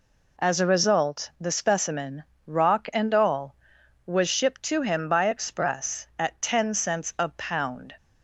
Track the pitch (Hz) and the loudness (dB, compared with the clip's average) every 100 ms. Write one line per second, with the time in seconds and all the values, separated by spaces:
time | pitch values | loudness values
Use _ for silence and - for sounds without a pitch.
0 | _ _ _ - 180 175 180 185 196 196 | _ _ _ -2 0 2 4 4 4 4
1 | 147 143 - _ 175 - - 196 - 147 | 2 -2 -14 _ -6 0 2 2 0 -4
2 | 139 143 - _ - 160 165 214 - 226 | -6 -10 -16 _ -4 2 4 2 0 -2
3 | 214 214 208 139 139 _ _ _ _ _ | 2 4 4 2 -6 _ _ _ _ _
4 | - 180 180 - 262 - - 311 247 160 | -2 0 2 2 0 -2 -4 -2 0 -2
5 | 156 170 196 233 - - 151 135 - - | 0 2 2 -2 -8 -4 -4 -4 -8 -10
6 | - - 165 _ - 240 214 214 - 165 | -12 -4 -4 _ -2 0 0 -2 -2 -4
7 | - - 170 - - 165 135 123 123 - | -6 -4 -4 -4 -6 -4 -4 -6 -16 -20
8 | _ _ | _ _